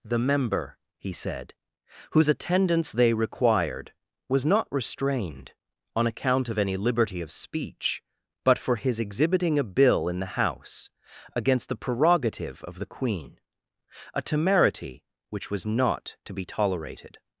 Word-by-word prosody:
The 120 +1 -1
member, 135 0 0 0.2
he - - -7
said, - - -5 0.6
whose 155 -1 +5
attendance 170 0 +2
they 120 0 +4
required, 110 0 0 0.3
was 135 +1 +2
not 205 +8 +3
restrained 120 - -2 0.4
on 115 +1 +2
account 125 +2 0
of 110 - -4
any 100 -2 +1
liberty 110 -3 0
of 80 - -8
speech, - - 0 0.4
but - - +6
for 125 - -1
his 125 -1 -1
exhibiting 155 - +2
a - - +2
bill 125 +3 +4
in 90 +1 -3
the 95 0 -6
house - - -1 0.5
against 130 -2 +2
the - - -2
prerogative 135 0 +1
of 90 +1 -11
the 100 - -7
queen; 100 - -5 0.8
a - - -1
temerity 155 - +2 0.3
which - - -7
was 100 0 -2
not 120 +3 -1
to - - -9
be 95 -1 -6
tolerated. 90 -6 -4
120 Hz, 140 wpm, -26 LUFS, 100-140 Hz, 0.8 s, but